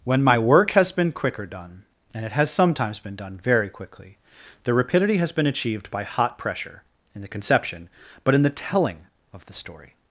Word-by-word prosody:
When 130 +2 +1
my 125 -3 +6
work 145 - +5
has 185 -2 +4
been 175 -2 0
quicker 125 -7 -5
done, 90 +1 -16 0.3
and 110 -1 -9
it 110 - -8
has 150 +4 +1
sometimes 150 - +1
been 100 -2 -13
done 95 -1 -13
very 115 -2 +2
quickly 95 +1 -19 0.5
the 120 - 0
rapidity 180 - +2
has 170 -2 -1
been 155 -3 0
achieved 115 -7 -3
by - - -6
hot - - -2
pressure, - - -8 0.3
in 100 - -13
the 100 - -13
conception, 95 -4 -1 0.3
but 135 - +4
in 140 - +5
the 145 - +4
telling 160 - -2 0.4
of - - -20
the - - -18
story. - - -11
125 Hz, 195 wpm, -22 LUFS, 100-150 Hz, 0.5 s, my